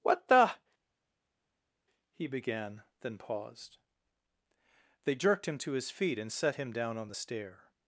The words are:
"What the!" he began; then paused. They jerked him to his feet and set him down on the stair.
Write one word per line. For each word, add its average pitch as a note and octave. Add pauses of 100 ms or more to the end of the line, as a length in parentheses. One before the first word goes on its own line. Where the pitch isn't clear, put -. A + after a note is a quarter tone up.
"What -
the!" B3+ (1600)
he D#3+
began; A2 (180)
then A2
paused. A2+ (1300)
They C#3+
jerked F#3+
him D3+
to D3
his C3
feet D#3
and A2
set D3
him C3
down A#2
on G#2+
the G2+
stair. G2+ (160)